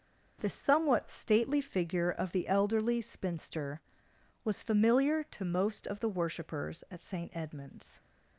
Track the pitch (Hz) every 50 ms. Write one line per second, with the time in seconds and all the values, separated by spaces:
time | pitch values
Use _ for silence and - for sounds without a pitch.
0 | _ _ _ _ _ _ _ - - 196 - - - - 277 320 330 302 254 -
1 | - - - - - - 214 226 233 - 277 294 269 - - 190 175 165 185 175
2 | 170 175 - - 190 175 - 185 - - 196 202 202 202 220 220 214 233 240 240
3 | 220 - - - - 180 170 160 - - - 160 147 139 147 165 _ _ _ _
4 | _ _ _ _ _ _ _ _ _ 220 202 - - - 214 208 214 226 240 262
5 | 269 285 311 311 302 _ - - 196 175 175 180 196 220 214 - - - 202 208
6 | - 220 185 180 170 165 - - - - 165 147 147 156 160 - - _ 190 170
7 | - - - 170 170 - - 165 160 156 - 143 139 135 - - - - - -
8 | _ _ _ _ _ _ _